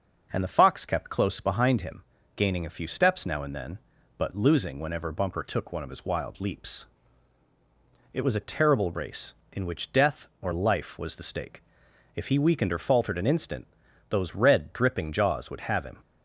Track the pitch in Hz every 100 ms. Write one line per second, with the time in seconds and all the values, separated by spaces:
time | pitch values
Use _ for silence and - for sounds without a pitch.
0 | _ _ _ 101 92 - 185 - - 82
1 | - - 98 - 95 95 127 120 82 -
2 | _ _ _ - 101 90 80 - 82 -
3 | 180 185 90 76 71 69 65 95 _ _
4 | _ - 76 98 120 156 90 69 80 82
5 | 82 78 98 82 - - - 82 69 65
6 | - 85 69 - 98 76 - - - _
7 | _ _ _ _ _ _ _ _ _ _
8 | _ - 120 104 - - 156 131 90 85
9 | 62 - - - _ - 90 82 - 131
10 | 143 - - _ 92 85 104 92 - -
11 | 80 - - 78 - - _ _ _ _
12 | _ - - 139 156 160 98 85 - 127
13 | 107 87 104 160 - 67 - _ _ _
14 | _ 104 87 95 127 113 78 - 123 -
15 | 78 80 98 73 - 69 - 101 69 -
16 | _ _